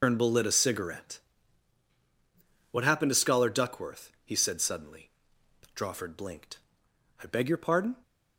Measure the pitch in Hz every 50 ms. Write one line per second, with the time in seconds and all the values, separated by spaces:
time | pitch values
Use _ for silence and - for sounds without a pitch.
0 | 135 123 120 113 120 117 117 120 110 104 - - - 135 113 107 95 85 80 -
1 | - _ - - _ _ _ _ _ _ _ _ _ _ _ _ _ _ _ _
2 | _ _ _ _ _ _ _ _ _ _ _ _ _ _ - 123 123 143 156 202
3 | 156 139 123 - - - 135 123 123 117 101 131 123 120 - - 87 71 - -
4 | - - _ _ _ - 107 - - 104 90 80 - - 95 85 76 73 78 80
5 | - _ _ _ _ _ _ _ _ _ _ _ - _ _ - 107 95 90 -
6 | 92 85 82 - 101 92 82 73 - _ - - _ _ _ _ _ _ _ _
7 | _ _ _ _ - - - 117 127 131 170 165 - - 165 180 190 233 247 -
8 | _ _ _ _ _ _ _